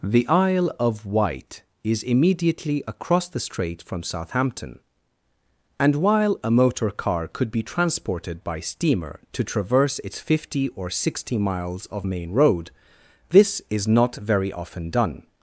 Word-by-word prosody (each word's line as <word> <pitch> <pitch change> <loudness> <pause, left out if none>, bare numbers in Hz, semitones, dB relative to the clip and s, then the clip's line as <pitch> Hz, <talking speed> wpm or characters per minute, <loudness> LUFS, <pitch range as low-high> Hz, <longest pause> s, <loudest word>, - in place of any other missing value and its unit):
The 120 +5 +3
Isle 180 +1 +3
of 115 -2 0
Wight 100 -10 -2 0.2
is 110 0 0
immediately 160 +2 +2
across 175 0 0
the 175 - -6
strait 85 -2 -5
from 90 - -7
Southampton, 120 +10 -4 1.0
and 145 +1 +5
while 210 +5 +3
a 115 - -1
motor 120 -2 +4
car 85 -4 -3
could 125 -4 -3
be 115 0 -1
transported 105 - -3
by 80 -2 -6
steamer 90 - -2
to - - -1
traverse 130 +8 +1
its - - -8
fifty 155 -4 -1
or 90 -2 -8
sixty 115 +6 -2
miles 90 -2 -3
of 100 -1 -6
main 90 -3 -4
road, 100 - +3 0.6
this 200 +3 +7
is 105 0 -1
not 120 +2 +4
very 100 -2 0
often 85 -1 -8
done. - - -1
115 Hz, 145 wpm, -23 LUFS, 90-150 Hz, 1.0 s, this